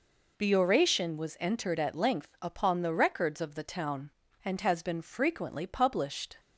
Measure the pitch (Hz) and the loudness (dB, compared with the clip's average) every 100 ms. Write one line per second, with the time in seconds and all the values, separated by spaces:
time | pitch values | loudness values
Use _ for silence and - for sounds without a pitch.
0 | _ _ _ _ 208 190 180 226 339 - | _ _ _ _ 4 4 6 6 4 2
1 | 170 156 156 - 180 226 190 160 147 147 | -2 -4 -6 -4 -2 -2 -2 0 -2 0
2 | 226 185 - _ 175 - 196 175 170 165 | 0 0 -6 _ -10 0 0 2 0 2
3 | 277 - 165 151 156 147 151 185 151 139 | 0 2 -2 -2 -8 -8 -8 -4 -4 -4
4 | 147 _ _ _ 196 185 208 170 180 170 | -8 _ _ _ -6 -2 0 0 -2 -6
5 | - - 294 330 160 - 190 - 254 220 | -8 -2 -2 0 -8 -6 -8 2 2 2
6 | 139 - - - _ | -4 -6 -10 -14 _